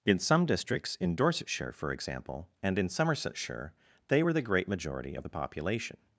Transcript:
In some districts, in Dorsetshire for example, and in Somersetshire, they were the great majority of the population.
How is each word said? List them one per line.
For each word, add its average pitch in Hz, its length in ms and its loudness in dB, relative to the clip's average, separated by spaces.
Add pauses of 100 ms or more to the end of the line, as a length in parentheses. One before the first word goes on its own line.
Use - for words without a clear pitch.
In 101 140 6
some 165 300 4
districts, - 520 0
in 85 160 0
Dorsetshire 127 580 0
for 73 180 -4
example, 65 580 -8 (140)
and 95 160 2
in 92 100 2
Somersetshire, - 840 -2 (340)
they 143 160 6
were 170 100 2
the 160 80 2
great 98 300 2
majority 71 480 -4
of 69 80 -8
the 76 80 -10
population. 80 680 -4 (220)